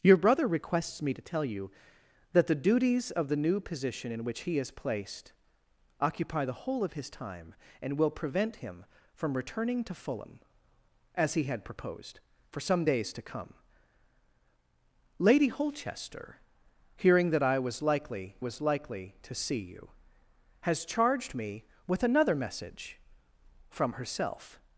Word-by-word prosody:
"Your 190 +1 +12
brother 245 - +5
requests 170 -2 -1
me 140 -3 0
to - - -14
tell 155 -4 -2
you 100 -6 -6 0.6
that 175 -1 +7
the 160 - +4
duties 245 - +3
of 165 -4 -1
the 150 - +1
new 165 +7 +2
position 135 - -5
in 115 0 -5
which 120 -1 -4
he 175 -4 -2
is 130 -4 -2
placed 100 -2 -6 0.7
occupy 155 -1 0
the 130 -1 -7
whole 260 -4 -1
of 180 - -2
his 145 -5 -7
time, 85 -4 -11 0.3
and 140 +2 -4
will 155 -1 +5
prevent 195 +10 -2
him 90 +2 -12 0.3
from 145 -5 -2
returning 230 - -2
to 190 - -8
Fulham, - - -9 0.7
as - - +1
he - - +3
had - - -4
proposed, - - -11 0.3
for - - -8
some 180 -4 +2
days 130 -10 +2
to - - -10
come. - - -10 1.6
Lady 250 - +7
Holchester, 295 - -6 0.6
hearing 180 -3 +6
that 155 -3 +4
I 130 0 +4
was 125 +1 -4
likely 140 -11 -1
was 125 +2 -7
likely 140 -11 -2
to 130 - -11
see 135 +1 -1
you, 90 -4 -12 0.7
has 165 -1 0
charged 235 - +2
me 110 -2 -6 0.2
with 185 +6 +1
another 265 - +5
message, 130 -6 -7 0.7
from - - -1
herself. - - -5
155 Hz, 150 wpm, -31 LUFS, 130-195 Hz, 1.6 s, Your